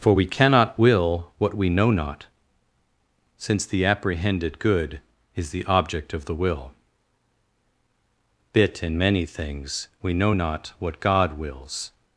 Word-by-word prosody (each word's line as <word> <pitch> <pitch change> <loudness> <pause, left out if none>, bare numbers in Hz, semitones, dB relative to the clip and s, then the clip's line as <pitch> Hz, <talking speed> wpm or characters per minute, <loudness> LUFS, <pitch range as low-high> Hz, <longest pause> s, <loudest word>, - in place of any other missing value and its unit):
For 105 -3 +6
we 95 -1 +3
cannot 130 +2 +5
will 85 -7 +3
what 105 0 +1
we 100 -3 0
know 100 +7 +3
not: 75 -8 -2 1.1
since 105 -2 -2
the 100 -3 -1
apprehended 95 -3 0
good - - -1 0.3
is 85 -5 -6
the 90 +2 -6
object 95 -2 0
of 80 -4 -6
the 85 - -6
will. 85 -6 -3 1.8
Bit - - +3
in 80 -1 -3
many 95 -2 +2
things 70 -5 -8
we 90 -2 -2
know 100 +4 +2
not 85 -6 -2
what - - -7
God 95 -6 +2
wills. 70 -4 -8
90 Hz, 140 wpm, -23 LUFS, 80-100 Hz, 1.8 s, For